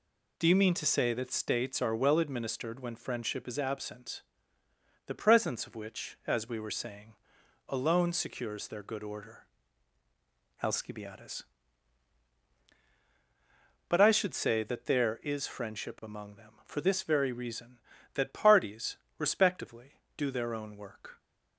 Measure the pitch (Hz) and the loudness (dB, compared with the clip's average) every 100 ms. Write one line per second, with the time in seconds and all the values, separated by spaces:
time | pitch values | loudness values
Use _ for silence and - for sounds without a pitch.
0 | _ _ _ _ 165 185 196 175 - - | _ _ _ _ 6 6 6 2 0 2
1 | 120 117 127 - - 120 131 - 120 113 | 2 0 -4 -6 0 0 0 -2 0 2
2 | 135 160 151 127 113 - 117 120 123 113 | 4 4 2 -2 -4 -6 -8 -6 -8 -8
3 | - 120 117 131 123 120 135 135 - 120 | -4 -4 -2 -6 -4 -4 -2 -2 -6 -10
4 | 123 - _ _ _ _ _ _ _ _ | -12 -14 _ _ _ _ _ _ _ _
5 | - 135 208 226 190 120 - 113 107 - | -10 0 6 6 4 -6 -8 -8 -8 -8
6 | - - - 120 113 113 107 - 117 101 | -12 -10 -2 -2 0 -4 -4 -6 -8 -12
7 | 110 - _ _ _ _ - 135 139 180 | -18 -20 _ _ _ _ -6 -2 2 4
8 | 175 170 - - 117 104 - 107 98 110 | 2 0 -6 -6 -6 -6 -8 -10 -8 -8
9 | 104 104 104 113 _ _ _ _ _ _ | -6 -8 -10 -18 _ _ _ _ _ _
10 | _ _ _ _ _ _ 113 - - 110 | _ _ _ _ _ _ -4 -4 -8 -10
11 | 98 98 117 - - _ _ _ _ _ | -12 -14 -14 -14 -14 _ _ _ _ _
12 | _ _ _ _ _ _ _ _ _ _ | _ _ _ _ _ _ _ _ _ _
13 | _ _ _ _ _ _ _ _ _ 175 | _ _ _ _ _ _ _ _ _ 6
14 | 208 214 175 - 135 110 107 123 - 127 | 6 6 0 -2 0 2 0 -4 2 4
15 | 117 113 147 143 - - 113 107 - - | 4 0 -4 -4 -4 -6 -6 -6 -10 -10
16 | 110 107 104 101 113 - - 143 156 185 | -10 -10 -12 -16 -20 -20 -6 -2 0 -2
17 | - 147 139 120 120 110 120 127 _ - | 0 0 0 -2 -6 -8 -12 -20 _ -20
18 | - - 131 - 208 208 101 110 - - | -8 -2 -2 4 8 8 4 -8 -10 -10
19 | _ _ 151 - 185 180 117 117 135 _ | _ _ -4 4 4 4 -12 -12 -20 _
20 | _ - 143 123 120 113 107 104 101 - | _ -4 -2 0 -2 -4 -6 -10 -14 -14
21 | - - _ _ _ | -20 -20 _ _ _